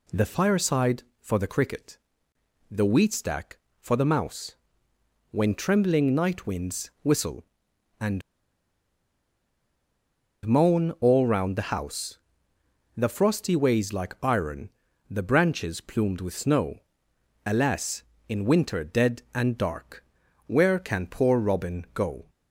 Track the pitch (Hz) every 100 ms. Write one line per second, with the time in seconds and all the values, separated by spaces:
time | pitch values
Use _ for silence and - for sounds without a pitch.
0 | _ 92 104 - 196 185 - 135 127 123
1 | _ _ - 107 95 - 135 - - -
2 | _ _ _ _ _ _ _ 104 101 123
3 | 214 - - 73 - - _ _ - 120
4 | 139 151 82 - - _ _ _ _ _
5 | _ _ _ 101 107 101 - 202 190 160
6 | 139 135 180 180 - 92 92 - - _
7 | 143 147 80 62 _ _ _ _ _ _
8 | 104 95 - _ _ _ _ _ _ _
9 | _ _ _ _ _ _ _ _ _ _
10 | _ _ _ _ 107 127 170 170 165 -
11 | 123 131 127 104 95 98 - - 73 -
12 | - - _ _ _ _ _ _ _ -
13 | 117 - 202 208 - 170 135 113 98 98
14 | 90 - 131 113 76 71 98 _ _ _
15 | _ 104 92 139 175 - 85 82 - -
16 | 107 90 90 - 135 147 78 - _ _
17 | _ _ _ _ 104 110 139 - - -
18 | _ _ - 104 101 170 - 92 78 117
19 | 123 120 _ 123 123 120 92 - _ -
20 | _ _ _ _ - 127 185 185 - 98
21 | 90 - 131 127 101 95 87 90 87 -
22 | 92 65 - _ _